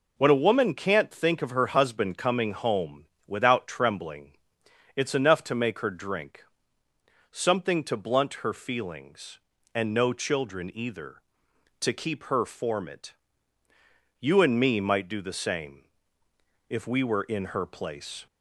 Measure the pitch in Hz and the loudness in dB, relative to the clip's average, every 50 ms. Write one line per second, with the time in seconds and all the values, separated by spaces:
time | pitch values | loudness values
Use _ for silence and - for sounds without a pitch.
0 | _ _ _ _ 135 147 147 131 143 196 240 269 254 202 147 - - 185 202 214 | _ _ _ _ 6 6 6 6 6 4 6 6 4 2 0 -2 0 4 4 4
1 | 202 - - - - 170 170 156 151 123 123 127 127 117 - 131 139 127 113 107 | 2 0 -4 -2 0 0 0 0 -4 -4 0 0 0 4 4 2 2 2 0 -2
2 | 107 95 87 - - 127 120 120 113 107 95 - - 117 104 98 85 76 71 73 | -2 -2 -2 -2 -2 -2 0 0 -2 -2 -4 -2 0 0 0 0 -2 -4 -8 -16
3 | 80 _ _ _ _ - 98 104 117 123 127 - - - - - 127 117 104 87 | -20 _ _ _ _ -8 -2 4 6 6 6 4 2 -8 -2 0 0 0 0 -2
4 | 82 80 76 73 71 71 _ _ _ _ _ _ _ _ _ _ _ _ _ 135 | -6 -10 -10 -12 -14 -20 _ _ _ _ _ _ _ _ _ _ _ _ _ -4
5 | 135 - - 139 135 151 160 - - - 127 120 120 117 104 - - 107 92 85 | -4 0 0 0 2 0 0 -2 -6 -8 -4 -2 -2 -4 -4 -4 -8 -8 -8 -8
6 | 98 98 98 85 73 69 - - - _ _ _ _ _ _ _ _ _ _ _ | -10 -8 -8 -8 -10 -14 -20 -20 -20 _ _ _ _ _ _ _ _ _ _ _
7 | _ _ _ _ _ _ _ - - 175 185 196 180 190 180 165 143 - 123 110 | _ _ _ _ _ _ _ -2 2 2 2 2 2 0 0 0 0 -2 -6 -6
8 | 90 113 120 131 143 135 - - - 151 - - - - 123 120 104 90 82 71 | -2 2 2 2 2 2 -4 -6 -6 -6 -6 -6 -8 -6 -6 -6 -6 -8 -10 -12
9 | 67 71 78 - - - - _ _ _ _ _ _ _ _ 117 113 110 107 117 | -14 -18 -20 -20 -18 -20 -20 _ _ _ _ _ _ _ _ -2 -2 0 2 2
10 | 123 123 117 - - - 147 135 135 104 95 92 87 92 - 110 120 123 101 85 | 2 2 0 -2 -2 -2 -2 -2 -2 -4 -6 -8 -8 -8 -8 -8 -8 -8 -8 -10
11 | 76 65 60 - _ _ _ _ _ _ _ _ _ _ _ _ - 131 113 - | -14 -14 -16 -20 _ _ _ _ _ _ _ _ _ _ _ _ -4 -2 -2 -2
12 | - 160 156 - - - 139 123 104 - - - 131 117 110 104 90 73 71 - | -6 -6 -6 -6 -4 -2 0 0 0 -2 -4 -4 -2 -2 -2 -2 -4 -8 -12 -16
13 | - - _ _ _ _ _ _ _ _ _ _ _ _ _ _ _ _ _ _ | -18 -20 _ _ _ _ _ _ _ _ _ _ _ _ _ _ _ _ _ _
14 | _ _ _ _ 117 135 180 196 180 139 120 117 131 135 117 104 98 101 101 101 | _ _ _ _ 0 4 6 6 6 6 4 4 4 4 2 2 2 4 2 2
15 | 98 90 107 104 90 95 87 - - 107 92 85 78 71 69 69 67 _ _ _ | 2 -2 -8 -6 -6 -8 -8 -4 -4 -2 -4 -4 -6 -10 -16 -20 _ _ _ _
16 | _ _ _ _ _ _ _ _ _ _ _ _ _ _ 123 113 - - 123 131 | _ _ _ _ _ _ _ _ _ _ _ _ _ _ -8 -8 -4 -2 -2 -2
17 | 131 120 110 101 - - 113 101 95 90 - 101 90 - - - 95 82 73 71 | 0 0 0 -2 0 -2 -4 -4 -4 -4 -4 -4 -4 -4 -8 -8 -8 -8 -8 -10
18 | - - - - - _ _ _ | -14 -14 -14 -16 -16 _ _ _